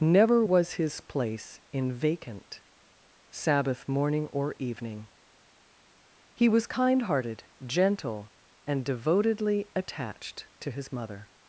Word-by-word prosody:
Never 220 +8 +7
was 180 -5 +4
his 155 -3 -2
place 110 -6 -5
in 130 -2 -1
vacant, 125 - -4 0.7
Sabbath 140 -3 0
morning 150 +2 +1
or 140 0 -3
evening. 115 -4 -7 1.3
He 240 0 +6
was 230 0 +4
kind 255 0 +3
hearted, 130 - -1 0.2
gentle, 130 - 0 0.4
and 140 -2 -1
devotedly 205 - +1
attached 140 - -6
to - - -6
his 140 -1 -9
mother. 105 -5 -8
145 Hz, 110 wpm, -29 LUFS, 120-190 Hz, 1.3 s, Never